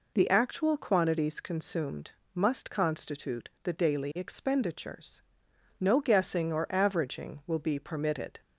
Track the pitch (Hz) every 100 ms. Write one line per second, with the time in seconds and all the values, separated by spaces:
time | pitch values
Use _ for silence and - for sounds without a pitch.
0 | _ - - 190 247 - 311 302 - 185
1 | 165 156 151 - - 165 - 170 147 147
2 | 151 _ _ 175 202 262 - - 170 156
3 | - 143 143 120 - _ - 165 165 143
4 | 143 170 185 - - 277 190 - - -
5 | - - _ _ _ _ _ _ 185 262
6 | 277 196 185 180 165 160 165 185 196 180
7 | 131 - 127 147 - 160 156 143 - 151
8 | 151 151 - - _